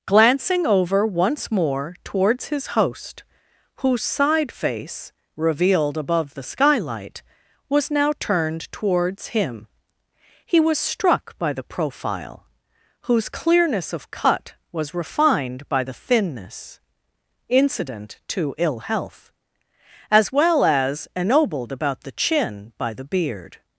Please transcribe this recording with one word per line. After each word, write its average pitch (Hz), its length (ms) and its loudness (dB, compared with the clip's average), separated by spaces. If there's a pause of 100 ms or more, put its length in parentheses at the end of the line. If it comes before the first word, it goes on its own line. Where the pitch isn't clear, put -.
Glancing 262 600 4
over 196 400 2
once 196 460 -2
more 156 520 0
towards 208 440 0
his 285 200 -4
host, - 560 -2 (540)
whose 254 260 0
side 302 480 0
face, 123 600 -6 (240)
revealed 156 640 2
above 156 360 -2
the - 100 -10
skylight, 151 800 0 (480)
was 285 220 0
now 294 280 2
turned 160 520 -2
towards 180 560 0
him, 131 400 -4 (800)
he 330 140 4
was 311 200 2
struck - 580 0
by 151 160 0
the 127 80 -4
profile, 101 840 -6 (540)
whose 233 280 0
clearness 330 640 0
of - 200 -8
cut - 420 0 (180)
was 156 220 -4
refined 160 760 0
by 131 160 0
the 127 120 -4
thinness, 170 840 -4 (680)
incident 139 800 0
to 151 320 -4
ill 143 220 0
health, - 500 -6 (800)
as 214 200 6
well 302 320 4
as 143 520 2
ennobled 180 560 0
about 139 300 -4
the 113 100 -10
chin 113 680 -4
by 113 160 -4
the 135 120 -10
beard. 143 520 -4 (220)